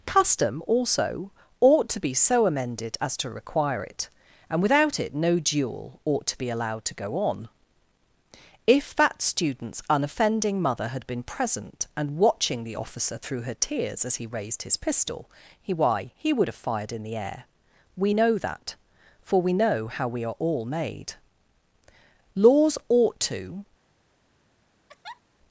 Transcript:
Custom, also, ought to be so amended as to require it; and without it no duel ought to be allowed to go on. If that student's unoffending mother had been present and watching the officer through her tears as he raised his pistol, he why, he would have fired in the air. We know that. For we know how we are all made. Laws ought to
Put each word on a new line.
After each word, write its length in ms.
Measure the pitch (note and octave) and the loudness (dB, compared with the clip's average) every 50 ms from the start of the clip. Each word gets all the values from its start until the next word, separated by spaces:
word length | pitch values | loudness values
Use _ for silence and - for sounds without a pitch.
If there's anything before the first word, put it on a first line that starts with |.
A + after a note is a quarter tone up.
| _ | _
Custom, 560 | - - G4 F#4+ - - - D3 G#2+ G#2+ D#3+ - | 2 2 4 6 6 4 4 2 -2 -2 -4 0
also, 640 | - A3+ B3 B3 - - - G#2+ G2+ - - F#3+ G3 _ _ _ _ _ _ | 2 2 2 4 2 2 2 0 -2 -2 -6 -10 -12 _ _ _ _ _ _
ought 300 | A#3+ C4 D4 D#4 B3+ - | 8 8 8 6 4 -2
to 100 | - G3 | -4 -4
be 140 | - C#3 B2+ | -4 -2 0
so 320 | - - - B3+ A#3+ A3 | 2 2 4 4 4 4
amended 520 | F#3 D3+ C#3 B2+ A#2+ A#2+ A2 A2+ A2+ - - | 4 2 0 -2 -4 -6 -6 -6 -8 -6 -4
as 180 | C#3 C3+ - | -4 -4 -4
to 120 | - - B2+ | -6 -6 -8
require 540 | A2 A2 _ - - D#3 D3 C#3+ C3 G#2 | -8 -12 _ -4 -2 -2 0 0 -2 -4
it; 260 | - - - - - - _ _ _ _ - _ _ _ | -6 -8 -10 -10 -12 -12 _ _ _ _ -20 _ _ _
and 120 | D#3 E3+ | 0 0
without 360 | F#3+ G#3 C4+ D4 D4+ D4+ - - | 4 4 4 4 4 2 0 -2
it 160 | A2+ - - | -4 -4 -2
no 240 | D3 E3 E3+ F3 F3 | 0 2 2 2 2
duel 640 | D3+ - D3+ D3 C3+ A2+ G#2 G#2 G#2+ A#2+ B2+ - _ | 0 0 0 0 -2 -2 -4 -8 -12 -14 -16 -6 _
ought 200 | D3+ C#3+ - - - | -2 -2 0 -2 -4
to 100 | - - | -6 -4
be 120 | C3 A#2+ | -6 -4
allowed 340 | A#2 A#2 A#2 A2 A2 A2 _ | -2 -2 -2 -2 -4 -6 _
to 80 | - - | -10 -8
go 220 | - G2+ G#2 A#2+ | -6 -6 -4 -4
on. 320 | F3 G#3 D#3+ G2+ G2 A2+ - _ _ _ _ _ _ _ _ _ _ _ _ _ _ _ _ - - - - _ _ _ | -2 -2 -2 -2 -4 -8 -14 _ _ _ _ _ _ _ _ _ _ _ _ _ _ _ _ -20 -20 -20 -20 _ _ _
If 280 | - B3+ C#4+ - - - | 4 4 4 4 -2 2
that 240 | - D4+ C#4+ - - | 2 2 2 2 0
student's 640 | - - - - F3+ D3+ C3 - - A2+ - - - - | -2 0 0 0 -2 -2 -2 -4 -10 -10 -10 -12 0 0
unoffending 680 | D#3 C#3+ C#3+ D3 - - A3 G#3+ A3 A3 G#3 G#3 G3 G3 | 0 0 0 -4 0 0 2 2 2 0 0 -2 0 0
mother 280 | F3 C#3 A#2 - A2 A2+ | 0 0 0 -2 -4 -6
had 180 | B2+ C3+ - | -6 -8 -8
been 180 | - B2 A#2+ A#2+ | -6 -8 -8 -8
present 640 | - - - C4 - - G#2 - - - _ - - _ | -10 -4 -2 -2 -2 -2 -4 -6 -12 -10 _ -12 -8 _
and 200 | - D3+ C#3+ C#3+ | -6 -6 -4 0
watching 480 | D#3 G3 A#3+ - _ - - C#3+ A#2 A2+ | 2 2 2 4 _ -4 -4 -2 -6 -6
the 120 | A#2 G#2+ | -8 -8
officer 420 | F#2 A2+ - - A#2 - - A2+ A#2 | -8 -8 -8 -6 -4 -4 -4 -4 -8
through 240 | - - C3+ B2 | -8 -6 -6 -6
her 140 | A#2 B2 A2+ | -6 -8 -4
tears 500 | _ - - D4 C#4 C3+ G#2 G#2 - - | _ -4 -4 -2 -4 -4 -4 -4 -6 -4
as 100 | B2 - | -4 -4
he 100 | - A#2+ | -4 -4
raised 360 | A2 - - G3+ A2 - - | -8 -8 -8 -6 -8 -8 -10
his 140 | - - - | -2 -4 -4
pistol, 540 | - - D#4+ C#4+ - - - - - - _ _ - - - - _ | -2 0 -2 0 0 -2 -2 -6 -10 -12 _ _ -20 -20 -20 -20 _
he 140 | _ - F#3 | _ -4 0
why, 380 | D#3 D#3 B2 A2+ G2+ G2 B2+ _ | 2 2 2 2 0 -4 -8 _
he 160 | _ - D#4 | _ -2 0
would 160 | D4+ A#3+ F#3 B2+ | 2 2 2 0
have 80 | - | -2
fired 360 | - - C3+ A#2 G#2+ G#2+ A2 | -6 -4 -4 -2 -2 -4 -6
in 100 | A#2+ A2 | -8 -8
the 140 | G#2+ A2 A2+ | -8 -6 -6
air. 280 | A2 G2+ F#2+ - - - _ _ _ _ _ _ _ _ _ _ | -6 -6 -6 -10 -12 -16 _ _ _ _ _ _ _ _ _ _
We 180 | F3+ F#3+ G#3 | -2 0 2
know 260 | G#3 G#3+ A3+ A#3 A3+ F#3+ | 2 4 2 2 2 0
that. 360 | - F2+ D2 - _ - - _ _ _ _ _ _ - _ _ | -2 -6 -8 -8 _ -16 -16 _ _ _ _ _ _ -20 _ _
For 220 | _ - G3+ F#3 | _ 0 2 2
we 100 | F3 F3+ | 4 2
know 360 | F3+ F#3+ A3 A3 D3+ A2 A2+ A2+ | 2 2 2 2 2 0 -2 -6
how 200 | - - C#3 A#2+ | -4 -4 -4 -4
we 160 | A#2 B2 A2+ | -2 -4 -4
are 120 | A2+ A2 _ | -4 -4 _
all 260 | D#3+ E3 D#3+ B2 A2 | -2 -2 -2 -2 -2
made. 500 | A#2 D3 E3+ D#3 A2 G#2 G2+ G2 - - _ _ _ _ _ _ _ _ _ _ _ _ _ _ _ _ _ _ _ _ _ _ _ _ | -4 -4 -4 -4 -4 -6 -8 -12 -14 -16 _ _ _ _ _ _ _ _ _ _ _ _ _ _ _ _ _ _ _ _ _ _ _ _
Laws 440 | F#3+ G3+ A#3 C#4 D4 D4+ D#4 - - _ _ | 6 8 8 8 8 4 4 2 -2 _ _
ought 320 | A#3+ A#3+ A#3 - - _ | 4 4 4 4 2 _
to 480 | - - B2 F#2+ F#2 F#2 E3 G3 G3+ _ _ _ _ _ _ _ _ _ _ _ _ _ _ _ _ _ _ _ _ _ _ _ _ _ - _ _ G#5 B5 _ _ _ _ _ _ _ | -6 -4 -4 -8 -8 -8 -10 -12 -14 _ _ _ _ _ _ _ _ _ _ _ _ _ _ _ _ _ _ _ _ _ _ _ _ _ -20 _ _ -18 -18 _ _ _ _ _ _ _